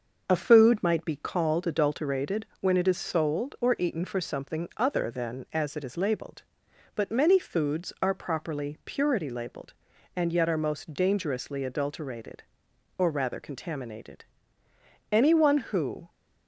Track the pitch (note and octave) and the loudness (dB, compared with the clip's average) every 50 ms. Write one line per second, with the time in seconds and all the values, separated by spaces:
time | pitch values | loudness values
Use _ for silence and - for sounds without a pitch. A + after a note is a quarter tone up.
0 | _ _ _ _ _ - F#3 F3 - - A#3 A3 A3 A3+ A#3+ G#3+ - F3 E3+ D#3+ | _ _ _ _ _ 0 0 0 6 8 10 10 10 8 6 4 2 0 0 0
1 | - E3+ D3+ - - - - F#3 E3 D#3 D#3 E3+ F3 F3 D#3 - D3+ D3 D3 - | 0 -4 -6 -4 -6 -4 -2 0 0 2 0 0 0 0 2 2 2 2 0 -2
2 | D#3 C#3 C#3 C3 C#3 D3 G3 A3 G#3 _ _ _ - F#3 F#3 F3+ F3 F#3 F3+ - | -4 -2 -2 -2 -2 -2 -4 -6 -6 _ _ _ 0 2 2 2 2 2 0 0
3 | - - - E3+ D#3 D3+ D3 F3+ A#3+ C#4+ - _ A#3+ B3 B3 - F3+ E3+ - E3 | -6 -2 0 0 0 2 0 -2 -4 -6 -6 _ 0 0 0 0 -2 -2 -2 -4
4 | F3 - - F#3+ - - - C#3 C#3 - E3 D#3+ E3+ - - - A3+ C#4+ - B2 | -6 -2 -4 -4 -4 -2 -4 -6 -4 -4 -6 -6 -6 -6 -4 -2 -2 0 0 0
5 | A2+ A#2 B2+ B2+ A#2+ A#2 A#2+ C3+ - _ - D#3+ D3+ C#3 - D#3 D3 B2 - E3+ | -2 -2 -4 -4 -6 -4 -6 -8 -10 _ -2 -2 -2 -2 -4 -8 -8 -6 -4 -2
6 | F#3 G#3+ A3 - - - - - _ _ _ _ _ _ _ _ - _ _ - | -2 -2 -2 -4 -6 -14 -14 -18 _ _ _ _ _ _ _ _ -20 _ _ -4
7 | G3+ - A3 A#3+ D4 E4+ F#4+ F#4 - - - F3 D3+ C#3+ D3 E3+ F3+ - - _ | -4 -2 0 2 4 4 4 4 2 0 -2 0 0 0 -2 -4 -6 -10 -6 _
8 | - F#3+ F#3+ F#3+ - - E3 D#3 - E3+ D3+ D3 D3 C#3+ D3+ - _ - - - | -2 -2 -2 -4 -4 -4 -4 -4 -2 -6 -6 -4 -6 -6 -8 -10 _ -8 -2 0
9 | C#4+ D4+ C4+ F#3+ E3+ C3+ A#2+ A#2+ A#2 B2 - - - - _ _ _ _ _ - | 0 2 0 0 -2 -4 -4 -6 -6 -8 -10 -14 -18 -18 _ _ _ _ _ -20
10 | _ _ _ F3+ F3 E3+ E3 F3 E3 E3+ E3 D#3 D#3 D3+ D3+ - - - D3 - | _ _ _ -2 -2 2 2 2 2 2 2 0 0 -2 -2 -4 -8 -10 -2 0
11 | F3+ F#3+ G3+ G3 - D#3 C3 B2 - - C#3+ C#3 C3+ B2+ B2+ D3+ C#3+ C#3+ - - | 2 2 2 0 0 -2 -4 -4 -4 -6 -6 -4 -4 -4 -2 -2 -2 -2 -4 -6
12 | D3+ C3+ A#2+ A#2 A2 - - - - _ _ _ _ _ _ _ _ _ _ - | -8 -8 -8 -10 -10 -14 -16 -16 -20 _ _ _ _ _ _ _ _ _ _ 0
13 | F#3 E3+ C#3+ C#3+ C3 B2 - - - - C#3 - - F3 D#3 C#3 B2+ A#2 G#2+ A2 | 0 0 2 0 -2 -2 -4 -6 -8 -10 -12 -8 -6 -6 -6 -6 -6 -8 -10 -12
14 | - - C#2 _ - _ _ _ _ _ _ _ _ _ _ _ _ - _ _ | -12 -16 -18 _ -20 _ _ _ _ _ _ _ _ _ _ _ _ -20 _ _
15 | _ _ G#3 G#3+ C4 D#4 E4 D#4 D#4 C#4+ C#4+ C#4+ A3+ - - F3+ D3 B2 G#2+ - | _ _ 2 4 4 6 6 6 6 4 4 2 0 -2 -2 0 0 -2 -4 -8
16 | E3+ - _ _ _ _ _ _ _ | -12 -16 _ _ _ _ _ _ _